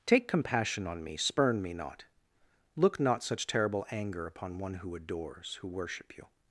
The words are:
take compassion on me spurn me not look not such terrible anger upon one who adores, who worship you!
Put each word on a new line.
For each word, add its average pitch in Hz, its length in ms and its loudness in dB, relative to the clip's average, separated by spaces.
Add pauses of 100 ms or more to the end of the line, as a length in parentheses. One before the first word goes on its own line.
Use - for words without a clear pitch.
take 240 220 6
compassion 117 600 0
on 85 160 -6
me 78 140 -8
spurn 120 440 2
me 87 120 -4
not 80 320 -8 (720)
look 190 240 4
not 127 240 4
such - 240 -2
terrible 104 440 2
anger 101 340 -4
upon 90 320 -8
one 95 180 -4
who 90 200 -6
adores, 82 680 -6
who 98 60 -8
worship 90 500 -6
you! - 80 -16 (240)